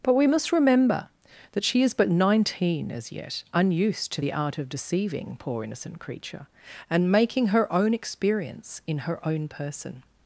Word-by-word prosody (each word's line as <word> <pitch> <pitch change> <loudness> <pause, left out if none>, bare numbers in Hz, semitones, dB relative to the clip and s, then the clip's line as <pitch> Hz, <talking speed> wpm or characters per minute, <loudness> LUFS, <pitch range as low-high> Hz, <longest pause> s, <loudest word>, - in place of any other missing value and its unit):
But 255 - +4
we 275 +3 +5
must 305 +1 +2
remember 265 -6 +4 0.4
that - - -3
she 250 0 +3
is 260 -3 +3
but 210 - +3
nineteen 185 -2 +2
as 120 -1 -10
yet, - - -8
unused 185 +3 +1
to 155 - -4
the 140 -1 -2
art 150 0 -3
of 140 -3 -6
deceiving, 175 +9 -4
poor 120 -5 -6
innocent 110 0 -11
creature! - - -12 0.4
and 175 +2 +2
making 230 +4 +3
her 225 +1 +2
own 210 +6 +3
experience 205 -3 -4
in 155 -3 -4
her 170 +2 -6
own 155 -1 -2
person. 145 -3 -10
185 Hz, 170 wpm, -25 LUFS, 155-225 Hz, 0.4 s, we